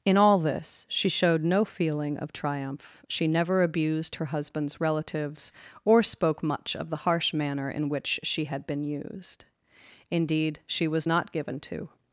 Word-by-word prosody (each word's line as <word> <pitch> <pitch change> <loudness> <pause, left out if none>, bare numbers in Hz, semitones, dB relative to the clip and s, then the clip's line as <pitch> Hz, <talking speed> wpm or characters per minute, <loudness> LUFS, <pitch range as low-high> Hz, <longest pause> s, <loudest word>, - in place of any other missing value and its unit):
In 195 -1 +5
all 205 -1 +8
this 155 -1 -2
she 195 - +2
showed 165 -2 +4
no 185 +5 +4
feeling 150 -7 -2
of 150 +1 -8
triumph; 140 -1 -6
she 165 - 0
never 170 +4 +3
abused 160 -2 0
her 160 - -4
husband's 150 0 -4
relatives, 155 -2 -2 0.3
or 225 +2 +8
spoke 165 -7 +1
much 150 -3 -2
of - - -7
the 155 -2 -6
harsh 170 -1 +2
manner 140 -2 -2
in 150 +2 -3
which 145 -1 -1
she 155 - 0
had 140 -2 -7
been 145 -2 -4
used. 150 +6 -8 0.6
Indeed, 155 -2 0
she 165 - 0
was 160 0 -1
not 165 +1 +1
given 145 -4 -4
to - - -9
155 Hz, 170 wpm, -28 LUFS, 150-170 Hz, 0.6 s, all